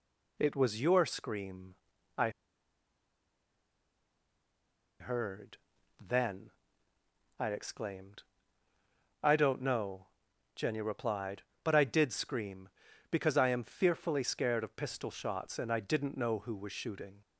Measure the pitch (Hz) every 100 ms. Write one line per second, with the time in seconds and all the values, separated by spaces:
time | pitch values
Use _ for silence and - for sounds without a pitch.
0 | _ _ _ _ 147 139 127 107 143 185
1 | 156 - - 107 95 92 92 90 _ _
2 | _ - 113 - _ _ _ _ _ _
3 | _ _ _ _ _ _ _ _ _ _
4 | _ _ _ _ _ _ _ _ _ _
5 | - 123 110 98 107 - _ _ _ _
6 | 95 123 120 98 110 _ _ _ _ _
7 | _ _ _ - 120 104 - - 107 95
8 | 95 104 _ _ _ _ _ _ _ _
9 | _ _ 147 151 143 131 131 123 101 95
10 | 95 _ _ _ _ - 123 110 107 101
11 | 120 104 95 101 _ _ - 151 143 160
12 | 143 - - 127 104 95 95 _ - -
13 | _ 160 160 139 127 123 117 - 175 165
14 | - 147 127 - 127 117 107 - 147 -
15 | 123 - 120 95 - - 117 113 98 151
16 | 143 - 120 110 120 104 101 - 123 98
17 | 98 101 _